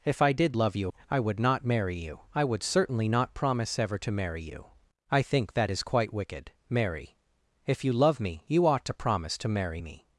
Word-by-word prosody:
"If 145 -1 -1
I 145 -1 +7
did 160 -4 +2
love 110 -3 +1
you, 95 -2 -3 0.2
I 140 - +2
would 110 -3 -1
not 130 +2 +2
marry 105 -7 0
you: 80 -3 -10
I 150 0 +3
would 115 -6 -2
certainly 125 -13 +2
not 120 +3 +2
promise 125 -4 -1
ever 105 -2 0
to 115 - -5
marry 90 -5 -4
you." 80 - -13 0.4
"I 140 0 +5
think 135 -6 0
that 110 -4 +1
is 95 - -1
quite 115 -4 0
wicked, 100 -3 -8 0.2
Mary. 105 -11 -2 0.5
If 135 -1 -1
you 130 -2 +2
love 140 +2 +4
me, 85 -6 -6
you 170 +2 +4
ought 140 -5 +3
to - - -3
promise 95 -10 -2
to - - -4
marry 90 -6 -2
me." 80 -3 -14
115 Hz, 220 wpm, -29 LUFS, 95-135 Hz, 0.5 s, I